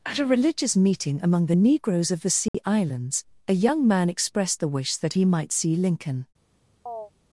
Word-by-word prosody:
At - - -5
a 290 - 0
religious 265 0 +1
meeting 190 -7 +1
among 175 0 +2
the 170 +1 +1
negroes 200 - +2
of 180 -3 -4
the 190 - -2
Sea 205 +3 +1
Islands 150 -11 -2 0.2
a - - +1
young 240 +9 +2
man 185 -5 +3
expressed 180 +1 -1
the 165 - -2
wish 135 -2 -3
that 160 -2 -4
he 190 +2 +1
might 170 -4 0
see 165 -2 +1
Lincoln. 160 -7 -3
180 Hz, 180 wpm, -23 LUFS, 165-210 Hz, 0.2 s, man